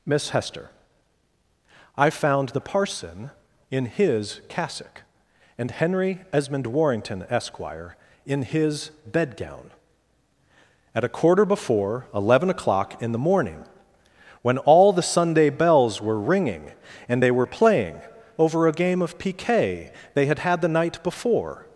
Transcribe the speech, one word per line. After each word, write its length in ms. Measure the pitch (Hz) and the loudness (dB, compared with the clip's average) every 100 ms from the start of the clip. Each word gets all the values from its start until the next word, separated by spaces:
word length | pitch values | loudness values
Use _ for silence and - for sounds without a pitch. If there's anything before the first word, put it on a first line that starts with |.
"Miss 240 | - 143 - | 0 -2 0
Hester, 420 | 127 - - - _ _ _ _ _ _ _ _ _ _ - - - | -4 -4 -14 -18 _ _ _ _ _ _ _ _ _ _ -20 -16 0
I 120 | 147 | 0
found 400 | - 151 139 135 | 2 0 0 -2
the 140 | 131 | -6
parson 680 | - 196 196 - 85 87 123 - _ _ _ | -2 -2 -2 -6 -12 -14 -16 -18 _ _ _
in 160 | 131 120 | -6 -4
his 540 | - 196 110 101 - - | 0 0 0 -4 -12 -10
cassock, 560 | - 165 - - - _ _ _ _ _ - | -8 -8 -10 -16 -20 _ _ _ _ _ -10
and 140 | 127 | -8
Henry 520 | - 165 185 190 185 - | -2 -2 0 -2 -4 -2
Esmond 360 | 143 135 139 120 | -4 -2 -6 -2
Warrington, 600 | 139 156 113 - 98 85 | 0 0 0 -4 -10 -4
Esquire, 680 | 120 - - 80 80 85 - _ _ | -4 -4 -12 -12 -10 -14 -18 _ _
in 180 | - 139 | -6 -4
his 480 | 123 156 156 147 - - | -2 0 0 -2 -10 -18
bedgown, 680 | - 160 160 107 78 67 64 - _ _ _ _ _ _ _ _ _ _ _ | -6 -4 -4 -6 -14 -14 -20 -20 _ _ _ _ _ _ _ _ _ _ _
at 100 | 113 | -4
a 40 | 117 | -4
quarter 360 | - 165 185 | 2 4 6
before 640 | 196 202 - 110 98 120 127 | 4 0 0 0 0 -4 -6
eleven 340 | 104 101 127 185 | -2 4 4 4
o'clock 520 | - - 98 98 - | -2 0 0 -2 -6
in 80 | 117 | -6
the 80 | 113 | -2
morning, 460 | 151 190 107 76 - - _ _ _ _ - - | 0 0 0 -8 -20 -20 _ _ _ _ -20 -4
when 160 | 120 127 | 0 2
all 340 | - 165 202 | 6 8 8
the 100 | 180 | 4
Sunday 460 | - 180 170 160 151 | 0 0 2 4 2
bells 520 | 135 165 156 120 98 | 2 4 6 4 0
were 200 | 107 110 | -4 -2
ringing, 500 | 104 196 151 82 73 - - - - | 0 0 0 -6 -14 -20 -20 -20 -4
and 140 | 123 | 2
they 100 | 127 | 2
were 160 | 123 123 | 2 0
playing 520 | - 226 180 90 76 - - - - | 4 4 4 -2 -8 -20 -20 -16 0
over 300 | 160 160 165 | 0 4 2
a 60 | |
game 280 | 151 180 180 | 2 0 0
of 160 | 170 - | -4 -4
piquet 720 | 196 185 - 233 110 87 82 - - | -8 -6 0 0 0 -4 -12 -20 -4
they 140 | 143 139 | 0 0
had 120 | 139 | 0
had 220 | 185 175 | 0 0
the 80 | 170 | 2
night 340 | 160 170 - | 0 -2 -4
before!" 600 | 180 - 247 185 82 - - | -8 -4 0 0 -2 -12 -18